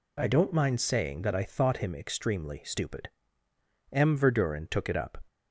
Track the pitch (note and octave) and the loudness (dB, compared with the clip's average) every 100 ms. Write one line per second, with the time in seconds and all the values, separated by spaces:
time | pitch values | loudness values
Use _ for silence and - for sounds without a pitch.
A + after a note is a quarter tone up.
0 | _ - F#2+ C3 F#3+ E3 C#3 B2 - A#2+ | _ -4 2 4 4 2 2 0 0 0
1 | D2 C#2+ G2+ F#2 F#2+ - C3 B2 F#2+ D2 | 0 -2 -2 -2 -4 0 0 2 -4 -6
2 | - - A#2 G2 D2+ D2 - - E2 - | -8 -4 -2 -2 -4 -8 -6 -4 -4 -6
3 | - _ _ _ _ _ _ _ _ C#3 | -12 _ _ _ _ _ _ _ _ 2
4 | D3+ C#3+ C3+ A#2 E2+ D2+ D#2+ G2+ F#2+ F2 | 2 6 4 4 0 -2 -4 -4 -2 -4
5 | - - - _ _ | -4 -10 -14 _ _